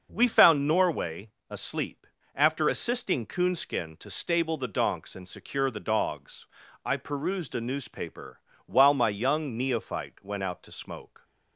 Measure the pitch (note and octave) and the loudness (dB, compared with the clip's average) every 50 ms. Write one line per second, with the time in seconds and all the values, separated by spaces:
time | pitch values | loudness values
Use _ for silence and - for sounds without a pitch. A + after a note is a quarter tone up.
0 | _ - E3 F3+ B3 A#3 - - G3 E3+ D#3 C#3+ C#3 D3 D#3+ F#3 F#3 F3+ C#3 G#2 | _ -10 0 0 0 4 8 8 8 8 8 6 2 2 4 4 4 2 2 -2
1 | F2+ E2 D#2+ F2 G#2 A2 _ _ _ _ G#2+ - - - - D#3 C3 D#2+ - _ | -4 -4 -4 -8 -12 -14 _ _ _ _ -6 -4 -4 -4 -2 -2 -4 -4 -6 _
2 | _ _ _ _ _ _ _ - C#3+ D#3 - - D#3 D3 C3 - - - B3+ A3+ | _ _ _ _ _ _ _ 2 2 2 4 2 0 0 0 0 0 -2 -2 -2
3 | - - F3 C3 A2+ - - F3+ F3+ F3+ F#3 F3 - - A#2 F#2+ E2+ D#2+ D#2+ - | 0 -2 -2 -2 -2 -4 -2 0 0 0 0 -2 -4 -4 -4 -4 -4 -6 -10 -14
4 | - G#2 - - - - E3+ E3+ E3 D#3 E3 C#3 C3 A2+ F#2+ C3 A#2 G#2 F#2 E2 | -10 -6 -6 -6 -2 0 0 0 0 0 -2 -4 -4 -4 0 0 2 2 0 -2
5 | - - - G2 F2+ - - G2+ _ - - C#3 C#3 C3+ A2+ G#2 E2+ A2 A2 G#2+ | -8 -12 -12 -12 -12 -10 -12 -14 _ -6 -2 0 0 0 -2 -4 -2 0 0 2
6 | F#2 D#2+ D2+ C#2+ C#2+ - - - - _ _ - - - - - _ A#2+ C3+ C#3 | 2 0 -4 -8 _ -20 -20 -20 -20 _ _ -20 -20 -20 -20 -12 _ -4 -4 -4
7 | _ - D3 C#3 C#3+ F3+ G3 F#3+ D#3+ - - A#2+ A#2 A#2+ C3+ C#3+ - - - - | _ -6 -4 -2 -2 -2 -2 -2 -4 -4 -4 -4 -2 -2 -4 -4 -6 -8 -8 -8
8 | F2 E2 _ - C#2 C2+ B1+ _ _ _ _ _ _ - F#2+ B2+ C3+ C#3+ D3 C3+ | -8 -8 _ -12 -14 -14 -16 _ _ _ _ _ _ 0 4 6 6 6 6 4
9 | A#2+ A2 G#2 G2+ A2+ C3 D3 D#3+ D#3+ C#3 A2+ A2+ C3 C3+ B2 A2 - - F#2 D#2+ | 2 0 2 0 0 0 0 0 -2 -4 -4 -2 -2 0 -2 -2 -2 -4 -6 -6
10 | D2 C#2+ _ - - G2 G2+ G2 F#2+ F#2 F2 - - - - - - - E2+ D#2 | -6 -8 _ -16 -8 -6 -4 -2 -2 -4 -4 -6 -12 -14 -14 -12 -8 -8 -8 -10
11 | C2 _ _ - _ _ _ _ _ _ _ | -10 _ _ -20 _ _ _ _ _ _ _